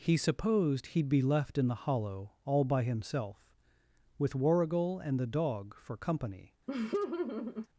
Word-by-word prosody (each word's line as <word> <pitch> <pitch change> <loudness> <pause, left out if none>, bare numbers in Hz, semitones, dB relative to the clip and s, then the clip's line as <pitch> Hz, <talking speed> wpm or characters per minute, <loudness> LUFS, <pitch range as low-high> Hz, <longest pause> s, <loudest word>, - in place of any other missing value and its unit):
He 165 -1 +5
supposed 160 - +2
he'd 160 -5 0
be 140 -1 +5
left 140 -1 +2
in 130 - +4
the 120 -6 -3
Hollow 105 -6 -2
all 140 +1 +3
by 135 -1 +2
himself, 110 - -4 0.6
with 140 -1 0
Warrigal 175 +5 +3
and 140 -7 -2
the 130 - -1
dog 115 -7 -2
for 120 - -10
company. 125 - -5
135 Hz, 140 wpm, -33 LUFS, 115-155 Hz, 0.6 s, He